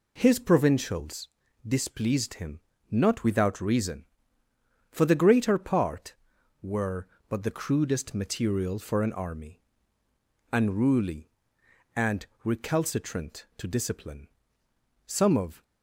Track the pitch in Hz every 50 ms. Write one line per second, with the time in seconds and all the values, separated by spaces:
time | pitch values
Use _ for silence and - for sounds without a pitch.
0 | _ _ _ - - 254 247 254 - - 175 143 135 143 139 127 - - 98 80
1 | 76 85 - - - _ _ _ _ _ _ _ - 107 120 131 - - _ -
2 | 107 117 139 139 117 - - - 90 78 73 - _ _ _ _ _ _ 104 110
3 | 160 214 233 - - 135 104 110 104 101 98 - 92 101 117 127 101 90 78 69
4 | - _ _ _ _ _ _ _ _ _ _ _ _ _ _ _ _ _ - -
5 | 160 151 165 143 165 190 240 247 233 - 202 185 - - 190 180 113 80 78 -
6 | _ - _ _ _ _ _ _ _ _ _ _ - 95 101 104 101 95 92 92
7 | 90 _ _ _ _ _ 110 104 98 113 - - - - 139 147 151 131 139 131
8 | - - - 101 98 - - - 113 107 98 98 92 92 95 104 - - 113 104
9 | 107 110 107 95 92 87 82 78 78 76 85 _ _ _ _ _ _ _ _ _
10 | _ _ _ _ _ _ _ _ _ _ - 117 113 104 95 101 120 139 135 123
11 | 104 90 82 76 - _ _ _ _ _ _ _ _ _ _ _ _ _ _ 117
12 | 113 110 104 95 - _ _ _ _ 110 113 - - - 160 160 160 - - 120
13 | - - - 92 78 73 - - - _ _ - - 92 90 120 - - 104 -
14 | - 78 73 71 71 _ _ _ _ _ _ _ _ _ _ _ _ _ _ _
15 | _ - - - 196 208 165 110 92 82 78 - _ _ _ _